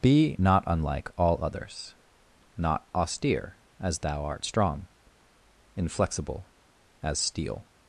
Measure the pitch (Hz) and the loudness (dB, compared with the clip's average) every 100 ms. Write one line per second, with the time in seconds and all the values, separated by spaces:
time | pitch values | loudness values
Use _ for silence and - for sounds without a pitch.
0 | 127 147 156 - 92 95 - 85 73 71 | 8 6 4 4 4 4 4 0 0 -4
1 | - - 85 82 76 71 - - - - | -6 0 2 2 -2 -6 -12 -14 -18 -20
2 | _ _ _ _ _ - 82 78 - 90 | _ _ _ _ _ -4 0 0 -2 -2
3 | 85 - 143 85 - - _ _ 95 80 | -2 -2 -2 -2 -4 -18 _ _ -4 -2
4 | 76 73 76 73 - - 95 71 - _ | -4 -4 -4 -6 -2 2 2 0 -10 _
5 | _ _ _ _ _ _ _ - 85 - | _ _ _ _ _ _ _ -4 -4 0
6 | 98 - 71 67 - _ _ _ _ _ | -2 -2 -6 -10 -12 _ _ _ _ _
7 | 76 73 - - 69 - - _ | -4 -2 -4 -4 -6 -8 -12 _